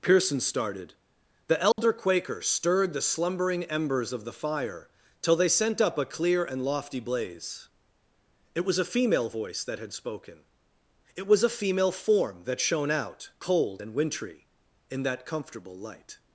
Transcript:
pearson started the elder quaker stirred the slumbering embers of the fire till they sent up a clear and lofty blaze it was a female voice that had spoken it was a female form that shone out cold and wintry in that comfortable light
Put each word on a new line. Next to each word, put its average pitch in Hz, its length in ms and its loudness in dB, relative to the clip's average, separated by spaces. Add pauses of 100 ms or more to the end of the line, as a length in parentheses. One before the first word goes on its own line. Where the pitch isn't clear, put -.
pearson 175 380 4
started 101 560 -4 (500)
the 156 160 2
elder 220 320 4
quaker 180 480 0
stirred 185 500 2
the 143 120 -4
slumbering 180 640 0
embers 135 460 -2
of 113 140 -6
the 117 80 -8
fire 127 560 -6 (320)
till 165 140 6
they 175 140 4
sent 220 300 2
up 196 200 2
a 135 80 0
clear 175 360 2
and 131 220 -4
lofty 139 340 -2
blaze 113 680 -6 (880)
it 175 100 -2
was 185 140 2
a 175 120 -2
female 185 380 2
voice 104 340 -6
that 113 160 -6
had 104 140 -10
spoken 98 540 -10 (720)
it 190 100 -8
was 202 160 8
a 233 60 2
female 185 420 0
form 120 540 2
that 123 160 -4
shone 147 280 0
out 127 500 -4
cold 117 440 0
and 107 140 -10
wintry 123 540 -4 (420)
in 135 140 -4
that 127 220 -4
comfortable 98 520 -8
light 104 400 -14 (180)